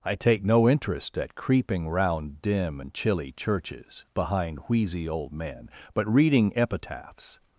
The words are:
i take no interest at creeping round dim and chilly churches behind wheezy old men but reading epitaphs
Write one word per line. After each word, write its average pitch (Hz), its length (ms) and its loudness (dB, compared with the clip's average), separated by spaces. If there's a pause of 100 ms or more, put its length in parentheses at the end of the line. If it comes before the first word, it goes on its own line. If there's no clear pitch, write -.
i 95 120 -2
take 107 280 2
no 113 240 6
interest 110 500 0
at 71 180 -6
creeping 107 520 0
round 80 540 -2
dim 90 400 -2
and 69 140 -12
chilly 82 400 -2
churches - 720 -6 (100)
behind 85 440 -2 (100)
wheezy 90 400 0
old 78 240 -6
men 73 380 -10 (260)
but 107 180 0
reading 135 440 6
epitaphs - 800 -4 (200)